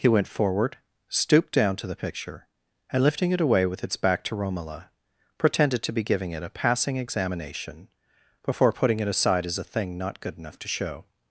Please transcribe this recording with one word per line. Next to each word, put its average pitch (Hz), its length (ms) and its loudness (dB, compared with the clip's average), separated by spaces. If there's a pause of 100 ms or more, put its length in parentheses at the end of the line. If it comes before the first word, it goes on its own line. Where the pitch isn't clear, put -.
He 131 60 4
went 110 200 4
forward, 101 520 -2 (300)
stooped - 440 2
down 101 220 2
to - 100 -10
the 90 100 -6
picture, - 520 -8 (420)
and 127 140 2
lifting 175 300 2
it 175 60 0
away 113 280 4
with 90 160 -4
its - 140 -4
back 92 260 0
to - 120 -6
Romola, 87 540 -6 (480)
pretended 143 460 2
to - 100 -6
be 113 80 0
giving 95 300 -2
it 80 100 -4
a 85 80 -8
passing 131 480 0
examination, 90 920 -6 (560)
before 127 280 4
putting 113 280 0
it 104 80 0
aside 92 380 2
as 87 140 -4
a 92 40 -6
thing 90 360 -4
not 95 200 -6
good 87 200 -8
enough 80 180 -12
to - 100 -10
show. 80 380 -6 (240)